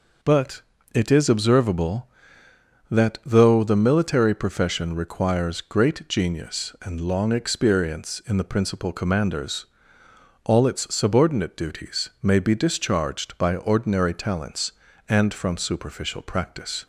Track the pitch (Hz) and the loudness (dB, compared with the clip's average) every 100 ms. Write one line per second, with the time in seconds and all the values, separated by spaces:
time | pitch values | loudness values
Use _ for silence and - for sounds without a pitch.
0 | _ _ - 147 127 - _ _ _ 123 | _ _ 2 2 0 -12 _ _ _ -2
1 | 110 139 147 110 110 127 113 85 82 110 | 4 4 4 2 4 4 4 -2 -2 -4
2 | - _ _ - _ _ _ _ _ 110 | -8 _ _ -20 _ _ _ _ _ 0
3 | 113 - - 113 117 113 107 104 113 156 | 0 -2 2 6 8 6 4 2 4 2
4 | 165 135 110 104 101 - 90 - 85 82 | 0 2 2 0 -4 -2 -2 -2 -4 -4
5 | 82 - 92 90 85 82 - 107 131 156 | -8 -4 -2 0 -2 -6 -4 0 0 0
6 | - - 90 82 - - - - 95 82 | -6 -2 -2 -4 -8 -10 -12 -12 -10 -6
7 | 85 92 110 117 - - 117 95 82 78 | -2 -2 0 -2 -4 0 2 4 0 -6
8 | - - - 98 87 104 95 95 95 - | -12 -14 -4 -2 0 -2 -4 -6 -8 -4
9 | 90 98 101 80 67 - - _ _ _ | -2 0 0 -4 -8 -10 -12 _ _ _
10 | _ _ _ _ - 110 131 - - - | _ _ _ _ 2 2 2 -2 -8 -2
11 | 107 117 160 127 82 - 80 - - - | 2 4 2 0 -4 -6 -8 -8 -10 -8
12 | - _ 98 98 104 107 165 - - 90 | -10 _ 2 2 2 0 0 -2 -2 -2
13 | 73 65 - - 90 90 - 110 117 95 | -2 -6 -12 -4 -2 -2 0 0 0 0
14 | 87 87 110 90 69 - - _ _ _ | 0 -2 -4 -6 -6 -8 -8 _ _ _
15 | - 107 104 - 98 85 - 85 80 - | 0 2 2 -2 -4 -4 -6 -6 -8 -10
16 | 80 - - 95 85 - - - | -10 -10 -6 -6 -6 -12 -12 -12